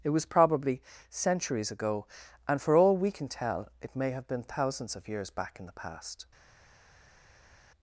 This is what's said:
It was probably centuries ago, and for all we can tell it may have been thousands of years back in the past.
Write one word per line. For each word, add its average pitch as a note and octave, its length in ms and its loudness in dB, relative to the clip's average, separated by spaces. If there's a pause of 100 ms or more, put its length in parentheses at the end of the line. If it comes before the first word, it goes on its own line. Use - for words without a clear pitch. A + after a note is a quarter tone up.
It D3+ 60 0
was D3+ 160 2
probably D3 560 4 (280)
centuries C#3+ 600 -2
ago, G#2+ 360 -2 (400)
and C#3+ 140 0
for D#3 140 4
all F#3+ 220 8
we G3 140 0
can D3 180 -8
tell G#2+ 420 -4 (120)
it - 140 -12
may C3 160 -2
have C3+ 160 -10
been B2 160 -4
thousands C3+ 520 -4
of F#2+ 120 -14
years G#2 220 -6
back - 300 -8
in F#2 60 -12
the E2+ 80 -16
past. - 520 -12 (1600)